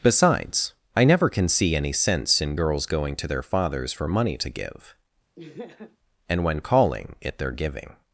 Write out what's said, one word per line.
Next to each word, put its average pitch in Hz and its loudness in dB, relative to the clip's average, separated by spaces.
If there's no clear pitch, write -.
Besides, 120 2
I 113 6
never 165 6
can 92 0
see 82 2
any 71 -2
sense - 0
in 73 -2
girls 76 0
going 73 -2
to - -8
their 69 -2
fathers 71 -2
for 78 -6
money 92 0
to - -6
give, - -12
and 87 0
when 78 0
calling 78 0
it - -8
their 65 -4
giving. 69 -8